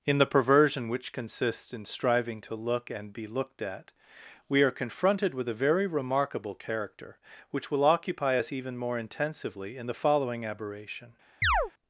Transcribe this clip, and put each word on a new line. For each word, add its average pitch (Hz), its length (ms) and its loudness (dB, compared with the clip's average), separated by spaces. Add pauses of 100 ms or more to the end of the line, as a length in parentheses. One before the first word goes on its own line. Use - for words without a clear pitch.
In 143 140 2
the 139 80 8
perversion 135 640 6
which 123 240 -4
consists 117 600 -4
in 110 120 -10
striving 120 560 0
to - 140 -10
look 117 340 -4
and 104 240 -10
be 110 140 -8
looked 127 340 -6
at 101 300 -8 (580)
we 139 140 4
are 135 80 4
confronted 185 640 0
with 127 140 -4
a 117 60 -2
very 151 340 2
remarkable 131 680 -2
character 110 640 -8 (320)
which - 200 -4
will 143 140 2
occupy 143 520 2
us 120 160 0
even 127 260 -8
more 120 200 -2
intensively 113 760 -6
in 120 100 -10
the 123 80 -4
following 131 500 2
aberration. 104 680 -8 (760)